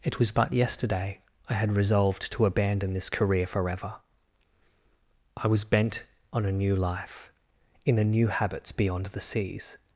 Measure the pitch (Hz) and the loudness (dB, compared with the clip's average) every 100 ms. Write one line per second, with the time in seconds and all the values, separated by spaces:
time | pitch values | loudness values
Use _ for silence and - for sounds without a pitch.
0 | 151 - 117 - 117 127 120 - 113 95 | -4 0 0 2 0 2 0 0 -2 -2
1 | 98 - _ _ - 104 110 101 101 104 | -4 -8 _ _ -6 -2 0 2 4 4
2 | 98 95 - - 107 95 101 98 95 95 | 4 0 -6 2 2 2 0 0 -2 -4
3 | - - 101 95 90 104 90 90 101 - | -4 -2 2 2 0 -2 -4 -4 -10 -12
4 | _ _ _ _ _ _ _ _ _ _ | _ _ _ _ _ _ _ _ _ _
5 | _ _ _ - 110 107 - 107 110 - | _ _ _ -2 2 2 4 2 2 -2
6 | - _ _ 120 101 98 98 98 90 90 | -12 _ _ -2 0 2 2 2 0 -2
7 | - - - _ _ _ _ _ - 113 | -10 -16 -20 _ _ _ _ _ 0 2
8 | 107 110 113 - 101 85 - - 98 90 | 2 4 2 0 -2 -4 -6 -2 0 0
9 | 95 101 - 117 95 95 - - _ | -6 -4 -2 -2 -4 -8 -10 -14 _